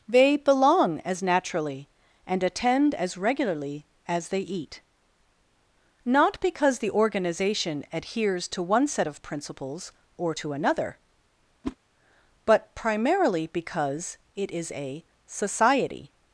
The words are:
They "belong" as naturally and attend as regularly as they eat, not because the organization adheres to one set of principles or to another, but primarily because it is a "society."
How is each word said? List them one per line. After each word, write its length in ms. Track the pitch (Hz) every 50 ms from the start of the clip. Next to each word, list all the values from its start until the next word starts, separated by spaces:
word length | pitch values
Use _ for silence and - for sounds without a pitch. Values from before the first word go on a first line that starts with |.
| _
They 280 | - 214 254 262 277 294
"belong" 640 | 294 294 285 277 269 262 277 320 381 294 185 160 -
as 200 | - 170 185 175
naturally 680 | 190 185 175 185 180 - - 170 156 147 139 135 143 _ _ _ _ _ _ _ _
and 180 | - 185 190 185
attend 520 | 180 - - 233 247 254 277 294 294 -
as 220 | - 180 180 -
regularly 680 | 180 185 220 277 302 285 208 165 147 143 143 143 151 - _ _ _ _
as 220 | - 170 175 165 -
they 100 | 190 190
eat, 420 | 196 - 196 180 135 _ - - _ _ _ _ _ _ _ _ _ _ _ _ _ _ _ _ _ _ _ _ _ _ _ _ _
not 360 | 240 247 285 311 403 - -
because 380 | - 370 339 - 294 277 254 -
the 120 | - 202
organization 920 | - 208 220 220 208 202 180 175 165 - 190 202 214 - - 175 151 143 - _ -
adheres 540 | 165 - - - 233 220 202 185 180 175 -
to 140 | - 202 175
one 240 | 175 208 240 285
set 200 | 294 - - 180
of 160 | 156 143 -
principles 680 | - - 165 143 - - 147 - 143 131 143 175 - - _ _ _ _ _
or 180 | - 175 165
to 200 | 156 - - 151
another, 460 | 139 139 170 254 320 - 127 90 - _ _ _ _ _ _ _ _ _ _ _ _ _ _ - - _ _ _ _ _ _ _ _ _ _ _ _ _ _
but 280 | - 220 196 - _ _
primarily 720 | - - 226 214 214 226 277 349 403 359 254 190 165 160
because 680 | 160 - 175 160 - - 170 147 139 139 160 175 - - _ _ _ _
it 160 | 202 196 185
is 200 | - 170 165 -
a 340 | - - 143 135 135 165 - _ _ _ _
"society." 840 | _ - - 208 196 - - 220 240 277 262 180 - - - 131 - _ _ _ _